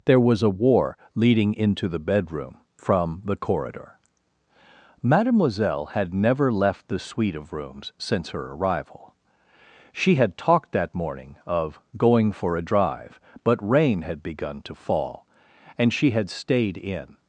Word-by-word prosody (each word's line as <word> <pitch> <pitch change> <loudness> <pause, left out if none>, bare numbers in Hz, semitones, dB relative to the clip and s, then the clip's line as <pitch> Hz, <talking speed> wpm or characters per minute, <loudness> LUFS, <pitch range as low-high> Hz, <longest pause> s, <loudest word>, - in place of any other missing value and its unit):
There 130 -3 +7
was 120 -2 +4
a 110 - +5
war 115 +7 +3 0.2
leading 110 -2 +4
into 105 -2 0
the 85 0 -5
bedroom 80 -2 -3 0.2
from 85 -1 0
the 100 0 -1
corridor. - - -5 1.0
Mademoiselle 120 - +3
had 95 -2 -3
never 125 +7 +3
left 100 -3 0
the - - -4
suite 105 -6 -3
of 75 -1 -12
rooms 70 -2 -10
since - - -3
her 65 - -8
arrival. 90 -3 -4 0.8
She 190 -1 +4
had 115 - +2
talked - - +2
that - - -1
morning 70 +1 -7
of 80 -4 -3 0.2
going 115 -3 +5
for 85 -3 -3
a 85 - -2
drive, 100 +3 -1 0.2
but 115 -3 +1
rain 125 - +3
had 80 -2 -8
begun 75 -4 -8
to - - -13
fall, - - -4 0.5
and 120 -1 +4
she 145 +4 +3
had 110 -5 -1
stayed 110 -7 -1
in. 95 -4 -9
100 Hz, 150 wpm, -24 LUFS, 85-120 Hz, 1.0 s, There